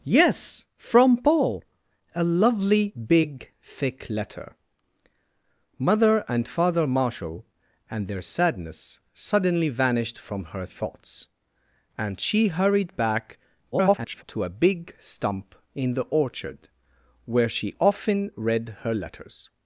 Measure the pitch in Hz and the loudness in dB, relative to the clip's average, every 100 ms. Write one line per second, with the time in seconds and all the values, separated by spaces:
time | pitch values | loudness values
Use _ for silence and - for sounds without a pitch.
0 | 135 226 339 - - - - _ - 240 | 2 4 4 2 -4 -8 -12 _ 4 6
1 | 262 247 285 320 165 92 _ _ _ _ | 6 6 4 4 2 -2 _ _ _ _
2 | _ 170 170 170 220 220 196 214 208 123 | _ -2 0 4 2 2 2 2 0 -6
3 | 113 165 156 135 - _ - - 135 - | 2 2 2 -6 -18 _ -20 -4 -4 -4
4 | - 107 107 - - _ _ _ _ _ | -6 -4 -4 -8 -14 _ _ _ _ _
5 | _ _ _ _ _ _ _ _ 139 214 | _ _ _ _ _ _ _ _ 0 4
6 | 220 220 - 120 117 - 180 170 147 131 | 4 2 0 -2 -2 0 0 2 0 0
7 | 127 - 82 82 - _ _ _ _ 110 | 0 -2 -8 -8 -14 _ _ _ _ -6
8 | 98 98 - - 175 110 82 80 - - | -4 -6 -6 0 0 -2 -10 -12 -16 -20
9 | _ - - 208 180 175 160 120 127 120 | _ -10 -2 0 0 0 -2 0 0 0
10 | 113 - - 98 90 98 90 - 107 - | -2 -8 -8 -8 -6 -8 -10 -6 -8 -8
11 | - - - _ _ _ _ _ _ - | -14 -14 -16 _ _ _ _ _ _ -6
12 | 107 95 - 214 220 160 196 202 190 - | -6 -4 0 2 2 2 2 2 -2 -2
13 | 113 110 - - _ _ _ 139 190 202 | 0 0 -4 -20 _ _ _ 2 2 2
14 | 117 - - 113 90 98 175 180 170 - | -2 -10 -8 -4 -4 2 2 2 -8 -14
15 | - - 110 98 - - _ 147 127 123 | -12 -4 -2 -2 -8 -20 _ -4 -2 -2
16 | - 156 135 - 71 73 - _ _ _ | 0 0 0 -4 -10 -12 -20 _ _ _
17 | _ _ - 120 113 - 104 - 185 202 | _ _ 0 2 2 0 -6 2 2 2
18 | - 202 - - 110 113 117 104 117 110 | 0 0 -2 -2 0 0 -2 -6 -2 -2
19 | 82 - - - - _ | -4 -12 -16 -16 -18 _